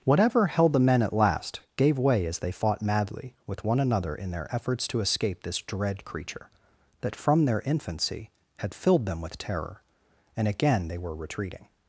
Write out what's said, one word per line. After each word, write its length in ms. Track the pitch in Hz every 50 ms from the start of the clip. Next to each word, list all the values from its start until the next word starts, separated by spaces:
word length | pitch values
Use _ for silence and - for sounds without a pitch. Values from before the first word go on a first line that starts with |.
| _
Whatever 440 | 131 143 170 214 240 - 240 208
held 260 | 156 - - 165 160 143
the 60 | 135
men 240 | 127 131 127 123 113
at 100 | 95 104
last 460 | 110 107 98 78 - - - - - _ _ _
gave 240 | - 131 151 147 135
way 260 | 123 139 127 104 87
as 140 | 82 - -
they 120 | - 90
fought 300 | 92 - - 107 104 -
madly 540 | 107 104 104 107 104 107 - - - 127 _ _ _
with 180 | - 95 - -
one 160 | 107 117 131
another 360 | 139 127 117 98 87 82 73
in 160 | - 98 92
their 180 | 87 85 71 - -
efforts 320 | 120 - - 127 120 -
to 140 | - - 120
escape 420 | 101 - - - - 104 90 _ -
this 180 | 90 87 -
dread 460 | - - 107 95 101 101 98 98 -
creature 460 | - - 78 80 - - - - _ _ _ _ _ _ _ _ _ _ _
that 140 | - 120 -
from 300 | - - - 147 165 156
their 160 | 131 113 104
infancy 720 | - 131 156 151 - - 82 78 - - - - 110 - _ _ _ _ _
had 180 | - - 101 -
filled 300 | - - 185 185 156 110
them 160 | 101 85 82
with 160 | 82 82 -
terror, 460 | - - - 98 82 78 85 101 - _ _ _ _ _ _ _ _ _ _ _
and 120 | - 107
again 420 | 107 98 - - 147 131 101 87 82
they 80 | 87
were 180 | 87 90 85 80
retreating. 520 | 78 80 76 - - 101 92 - - - _ _ _ _